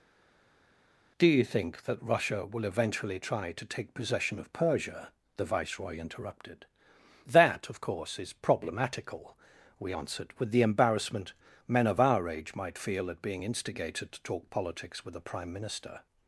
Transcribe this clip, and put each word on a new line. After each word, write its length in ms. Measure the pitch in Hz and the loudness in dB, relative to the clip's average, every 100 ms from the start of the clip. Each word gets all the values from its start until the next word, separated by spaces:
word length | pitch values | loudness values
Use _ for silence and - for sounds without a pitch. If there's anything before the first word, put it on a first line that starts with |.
| _ _ _ _ _ _ _ _ _ _ _ _ | _ _ _ _ _ _ _ _ _ _ _ _
"Do 100 | 170 | 8
you 180 | 143 | 8
think 400 | 113 113 123 - | 4 0 -2 -6
that 180 | - 120 | -6 -6
Russia 420 | 113 113 - 104 | 0 0 0 -4
will 200 | 95 117 | -4 -4
eventually 560 | 107 98 113 - 107 92 | -2 2 0 0 -4 -6
try 320 | - 113 87 | -4 -4 -4
to 120 | - | -8
take 300 | 110 - 107 | -8 -8 -8
possession 420 | - 110 110 - 98 | -8 -2 0 0 -4
of 120 | - | -10
Persia?" 600 | - 165 131 - - - _ _ - | 0 2 2 -2 -10 -16 _ _ -8
the 80 | |
viceroy 520 | 101 95 80 - 95 82 | -2 -2 -2 -8 -8 -8
interrupted. 720 | 82 - 95 - - 82 - _ _ - - - | -8 -8 -10 -12 -18 -20 -20 _ _ -20 -20 -20
"That, 440 | - 143 160 - - | 6 8 8 4 -8
of 100 | 117 | -8
course, 400 | - 90 78 - | -6 -4 -6 -8
is 140 | 92 | -10
problematical," 1040 | - - 113 85 95 127 - - 73 - - - - - _ | -2 2 4 2 -2 -2 -4 -10 -12 -14 -20 -20 -20 -20 _
we 140 | 92 | -6
answered, 420 | 87 69 - - - | -6 -6 -10 -10 -6
with 120 | 113 | 2
the 100 | 120 | 4
embarrassment 720 | 113 104 120 107 - 110 90 - - - - | 6 6 4 4 -2 -6 -8 -16 -20 -20 0
men 180 | 123 113 | 4 4
of 140 | 98 | 6
our 300 | 135 113 85 | 6 4 0
age 260 | 80 78 | -6 -8
might 240 | - 92 - | -8 -8 -6
feel 320 | - 95 90 | -4 -4 -4
at 120 | 80 | -6
being 200 | 107 95 | -6 -4
instigated 680 | 98 120 - 98 82 - - | -4 -4 -6 -6 -6 -6 -10
to 120 | - | -14
talk 280 | - 90 - | -8 -8 -4
politics 520 | - 90 - 90 - | -4 -4 -8 -12 -12
with 120 | - | -12
a 60 | 85 | -14
prime 300 | - 92 87 | -10 -8 -8
minister. 520 | 92 107 - - - _ _ | -8 -8 -8 -12 -16 _ _